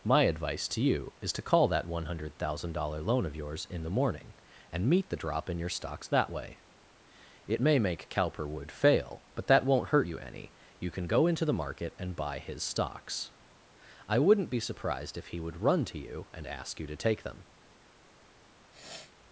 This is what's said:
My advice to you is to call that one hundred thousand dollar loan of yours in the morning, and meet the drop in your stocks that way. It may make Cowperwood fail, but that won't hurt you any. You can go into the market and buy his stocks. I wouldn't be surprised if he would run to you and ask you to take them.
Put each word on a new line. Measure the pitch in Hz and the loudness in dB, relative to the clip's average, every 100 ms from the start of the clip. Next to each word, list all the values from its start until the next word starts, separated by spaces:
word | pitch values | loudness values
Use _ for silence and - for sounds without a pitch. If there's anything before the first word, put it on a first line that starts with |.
My | 107 143 | 4 4
advice | 110 80 73 73 - | 4 2 -2 -2 -4
to | - | 0
you | 135 76 60 - | 2 2 -2 -6
is | 92 | -4
to | - | -4
call | - 170 123 | 2 4 6
that | 80 | 2
one | 80 82 82 | 0 -4 -2
hundred | 85 78 - | -4 -6 -4
thousand | 78 76 85 | -4 -2 -4
dollar | 80 76 78 | -2 -2 -2
loan | 85 123 | 0 0
of | 85 | 0
yours | 76 73 87 | -4 -6 -8
in | - 87 | -6 -6
the | 80 | -2
morning, | 104 135 76 - - - - - | 0 0 -2 -10 -20 -20 -20 -8
and | 90 107 | -2 2
meet | 180 - | 2 2
the | |
drop | 82 80 76 - | -4 -2 -2 -2
in | 87 | -4
your | 87 | -4
stocks | - - 73 - | -4 -6 -8 0
that | 139 - | 0 0
way. | 80 60 - - - - - - - - - | -4 -8 -16 -20 -20 -20 -20 -20 -20 -20 -18
It | - 107 | -2 2
may | 143 143 | 4 4
make | 98 85 - | 4 0 -4
Cowperwood | - 87 - 76 76 73 | 0 0 -2 -6 -6 -8
fail, | - 147 120 65 - - | 4 6 6 0 -12 -10
but | - - | -8 4
that | 135 131 | 4 6
won't | 131 95 | 2 4
hurt | 147 87 | 2 2
you | 82 | -4
any. | 62 52 52 - - - | -8 -12 -14 -18 -20 -6
You | 90 | -6
can | 95 87 | -4 2
go | 113 170 | 4 4
into | 170 151 | 2 0
the | |
market | 101 71 69 82 - | 0 -2 -4 -8 -6
and | 92 85 | -6 -4
buy | 73 69 | -4 -4
his | - - | -8 -8
stocks. | - - 80 - - - - - - - - - - - - | -4 -2 -2 -4 -10 -10 -10 -16 -20 -20 -20 -20 -20 -20 0
I | 110 | 4
wouldn't | 160 208 151 | 6 6 4
be | 123 | -2
surprised | - - 90 67 73 87 | -2 -4 -2 -2 -6 -8
if | - | -6
he | 85 | -6
would | 82 80 | -4 2
run | 113 180 120 | 2 4 0
to | 78 | -4
you | 64 - - | -8 -10 -10
and | 87 71 | -10 -8
ask | 69 65 - | -8 -8 -8
you | 73 | -8
to | 76 | -2
take | 113 110 | 0 0
them. | - - - - - - - - - - - - - - - - - - - - - | -4 -10 -18 -20 -20 -20 -20 -20 -20 -20 -20 -20 -20 -20 -20 -20 -16 -16 -18 -20 -20